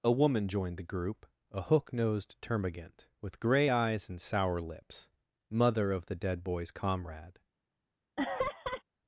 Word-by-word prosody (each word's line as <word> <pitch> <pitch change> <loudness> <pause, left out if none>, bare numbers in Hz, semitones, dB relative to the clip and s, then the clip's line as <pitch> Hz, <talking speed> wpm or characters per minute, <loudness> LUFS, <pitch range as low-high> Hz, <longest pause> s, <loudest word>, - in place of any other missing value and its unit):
A 120 - +6
woman 125 -5 +4
joined 95 -3 -2
the 95 0 -10
group, 95 +4 -4 0.2
a 95 - -4
hook 150 +6 +3
nosed 110 -4 0
termagant, 90 -7 -4
with 95 -2 -10
gray 135 +5 +5
eyes 115 -5 +2
and 90 -1 -9
sour 90 -3 +1
lips, 80 -1 -12 0.4
mother 110 -3 +4
of 95 -3 -2
the 100 - -5
dead 90 0 -2
boy's 90 -2 -4
comrade. 90 -3 -5
95 Hz, 140 wpm, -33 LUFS, 90-115 Hz, 0.4 s, A